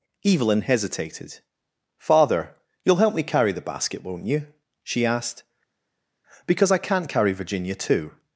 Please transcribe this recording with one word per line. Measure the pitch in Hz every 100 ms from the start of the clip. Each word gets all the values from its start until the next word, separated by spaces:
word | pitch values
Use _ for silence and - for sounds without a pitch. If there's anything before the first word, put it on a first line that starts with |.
| _ _
Evelyn | 202 175 110 107
hesitated. | 104 123 98 - 80 - - - _ _ _ _ _ _
"Father, | - 156 139 90 80 _ _ _
you'll | -
help | 175 214
me | 165
carry | 147 147 107
the | 85
basket, | 80 69 - 92
won't | 92 87
you." | 92 147 147 _ _ _
she | - 123
asked. | 117 120 - - _ _ _ _ _ _ _ _ _ - -
"Because | 175 190
I | 185
can't | - 190 160
carry | 123 104
Virginia | 95 87 98 90
too." | 98 - 113 78 _ _